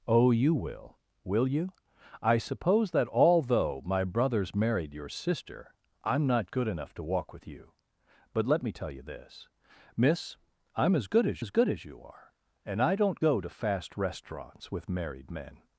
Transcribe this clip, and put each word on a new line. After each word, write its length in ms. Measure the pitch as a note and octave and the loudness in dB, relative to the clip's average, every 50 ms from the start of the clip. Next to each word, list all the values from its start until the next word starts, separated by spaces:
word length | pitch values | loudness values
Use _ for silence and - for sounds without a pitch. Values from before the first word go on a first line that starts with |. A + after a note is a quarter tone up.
| _ | _
Oh, 240 | - A2+ A#2 B2 B2+ | 4 4 6 6 6
you 220 | A#2+ A2+ B2 D3+ E3+ | 4 4 4 2 2
will, 440 | B2+ E2+ C#2 - G#1 A1 - - _ _ _ _ _ _ | 2 -2 -4 -8 -10 -14 -18 -20 _ _ _ _ _ _
will 240 | F2+ G2 A2 C3 | 0 2 2 2
you? 220 | C3 C3+ D3+ F3 F#3 _ _ _ _ _ _ - - - - | 2 0 -2 -2 -4 _ _ _ _ _ _ -20 -20 -20 -2
I 160 | - A2+ A#2+ | 2 2 2
suppose 540 | A#2+ - - C3+ - - E3 G3+ A3+ A3+ F#3 | 2 2 -4 -8 -2 2 2 4 4 2 2
that 160 | - D3 B2 | 0 0 0
although 760 | - - A#2 C#3+ E3+ F3 E3+ C#3 A#2 B2 A2 E2+ D2+ C#2 C2+ - | 2 4 4 6 6 6 4 2 2 2 2 2 0 -2 -4 -4
my 180 | E2+ F#2+ F#2+ F#2+ | -2 0 0 0
brother's 520 | F#2 F2 A2+ B2+ C3+ B2 G#2+ F#2+ - - | 0 0 0 0 2 2 0 -2 0 0
married 380 | G2+ A2 A2+ A2+ F#2+ D#2+ D2 C#2+ | 0 0 2 0 0 -2 -4 -8
your 160 | D2+ D2 C#2+ | -10 -10 -10
sister, 640 | - - - F3 F3 - - - B1 A1 - - _ _ _ _ _ _ - | -10 -6 -4 -4 -4 -4 -6 -14 -16 -16 -16 -20 _ _ _ _ _ _ -2
I'm 240 | - A#2+ D3 D3+ | -2 0 2 2
not 240 | C3 B2+ A#2 G#2 _ | 2 2 0 0 _
good 160 | - B2+ B2 | -2 -2 -2
enough 260 | A2 F#2+ D#2+ D2 - _ | 0 -2 -4 -6 -8 _
to 80 | - D#2 | -10 -4
walk 300 | D#2 F#2 F2+ D#2+ - - | -2 -2 -2 -2 -6 -16
with 140 | E2 - | -16 -14
you. 240 | - C#2+ - - - _ _ _ _ _ _ _ _ _ _ _ _ _ | -14 -14 -14 -16 -20 _ _ _ _ _ _ _ _ _ _ _ _ _
But 140 | A2+ A2 | -2 2
let 160 | B2 D3 E3 C#3 | 2 0 0 0
me 80 | A2+ | -6
tell 200 | F2+ - F#2+ D#2 | -6 -6 -8 -8
you 100 | C#2 C2 | -8 -10
this. 460 | B1+ C#2+ C#2+ B1 C2 - - - - _ _ _ _ _ - - - - _ | -12 -12 -12 -12 -14 -18 -20 -20 -20 _ _ _ _ _ -20 -20 -20 -10 _
Miss, 420 | - A#2 C#3 E3+ - - - - _ _ _ _ _ _ _ _ | 2 2 2 2 0 -4 -14 -16 _ _ _ _ _ _ _ _
I'm 200 | - A#2+ F3 G3 | 0 2 2 2
as 120 | C#3+ G2+ | 2 0
good 200 | - - A3+ A#3+ | 2 2 2 2
as 160 | F3+ F2+ - | 2 -2 -4
as 120 | - G2+ | -8 -2
good 200 | - A3+ B3 G3+ | 0 2 2 2
as 160 | G2+ D#2+ - | 0 -4 -6
you 180 | D2+ C2+ A#1+ | -14 -16 -16
are, 300 | - - - - - _ _ _ _ _ _ _ _ | -18 -18 -20 -20 -20 _ _ _ _ _ _ _ _
and 180 | A2+ F#2+ G#2 | -6 -2 0
I 120 | A#2+ D#3 F#3+ | 0 0 2
don't 240 | G3 G#3 G3+ D3+ | 2 0 0 0
go 240 | - D#3+ D#3+ C3+ G#2 | 0 2 2 2 0
to 80 | E2 E2+ | -2 -6
fast 480 | - - - G#2+ G2+ F#2 - - - | -10 -4 -2 -2 -2 -2 -4 -8 -4
restaurants 760 | G#2 G2 F#2 E2+ - _ - D#2 D2 B1+ B1 - - - - | -4 -4 -4 -4 -8 _ -12 -12 -12 -12 -14 -18 -20 -12 -8
with 180 | G2+ F2 - - | -8 -8 -4 -4
married 400 | F2+ F2+ E2+ D2+ C2+ C2 C2+ - | -4 -2 -4 -4 -8 -10 -12 -10
men." 320 | E2 D#2 C#2 C2+ C#2 - _ _ _ | -10 -10 -10 -12 -16 -20 _ _ _